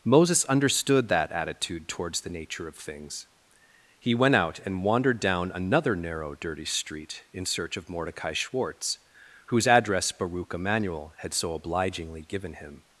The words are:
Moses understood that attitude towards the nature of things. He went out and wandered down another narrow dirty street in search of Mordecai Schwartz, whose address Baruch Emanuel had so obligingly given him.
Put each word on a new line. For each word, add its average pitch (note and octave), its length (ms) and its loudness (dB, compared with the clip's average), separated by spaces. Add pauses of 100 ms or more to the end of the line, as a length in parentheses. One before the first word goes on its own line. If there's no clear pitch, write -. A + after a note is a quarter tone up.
Moses D#3+ 420 6
understood C3+ 640 4
that D#2+ 220 2
attitude D#2+ 560 -4
towards E2+ 340 -6
the - 80 -12
nature E2 380 -8
of D#2 80 -12
things. D2 520 -12 (720)
He A#2 160 2
went C3 180 6
out F2 320 2
and F#2+ 180 -4
wandered A#2+ 360 2
down F#2 320 0
another G2+ 440 0
narrow D#2+ 380 -6
dirty D#2 320 -8
street - 640 -8
in F#2+ 140 -8
search - 320 -6
of F#2 100 -12
Mordecai E2 460 -6
Schwartz, - 640 -4 (500)
whose A#2 200 2
address G#2+ 440 6
Baruch F2+ 440 -4
Emanuel F2+ 600 -2
had - 180 -8
so E2+ 180 -2
obligingly E2 720 -4
given F#2+ 300 -8
him. D2 300 -16 (160)